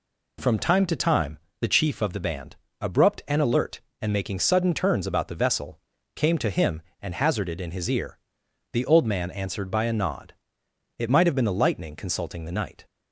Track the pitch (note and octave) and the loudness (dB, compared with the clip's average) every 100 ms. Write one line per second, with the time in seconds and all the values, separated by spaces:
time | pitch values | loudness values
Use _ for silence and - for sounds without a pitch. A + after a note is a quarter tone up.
0 | _ _ _ - B2+ G#2+ - F#3+ F#3+ D#3+ | _ _ _ -2 0 2 2 2 2 0
1 | - C3 D2 D2 _ _ A2 - D#3 - | 2 2 0 -6 _ _ 0 2 0 0
2 | G#2 F#2+ F2 C#2+ B1+ - _ _ G#2 F2+ | -2 -2 -4 -4 -10 -18 _ _ -2 4
3 | F3+ - - D3 C3+ B2 - - _ _ | 4 2 -4 0 2 0 -2 -10 _ _
4 | G#2+ G#2 G2 F#2+ - F3+ F3+ - G3 A#2+ | 0 0 -2 -2 2 2 2 2 0 0
5 | F2+ E2+ D#2 E2+ B2 - D2+ - _ _ | 0 -2 -2 0 0 0 -6 -12 _ _
6 | _ - D#3 E3+ G#2+ C3 C#3 D#2 - _ | _ -2 0 2 0 2 0 -2 -12 _
7 | F#2 F2 D3 A#2 F2 E2+ E2+ F#2 F2 B2+ | -8 0 0 0 -2 -4 -4 -4 -2 -2
8 | C#2 - _ _ _ _ _ A#2+ B2+ E3 | -4 -10 _ _ _ _ _ -2 4 4
9 | A#2+ F#2+ F2 F2 F#2+ - F#2+ G#2+ A#2 A2+ | 4 -2 -2 -4 -4 -4 -2 -2 0 0
10 | F2+ C#2 - _ _ _ _ _ _ - | -2 -4 -14 _ _ _ _ _ _ -6
11 | A2+ C#3+ F3 C3 A2+ F#2 C#3+ - D#2+ D2+ | 2 4 4 2 0 2 0 -2 -8 -8
12 | F#2 - E2+ E2 D#2+ F#2 F2 - - _ | -6 -4 -4 -6 -4 -4 -6 -10 -20 _
13 | _ | _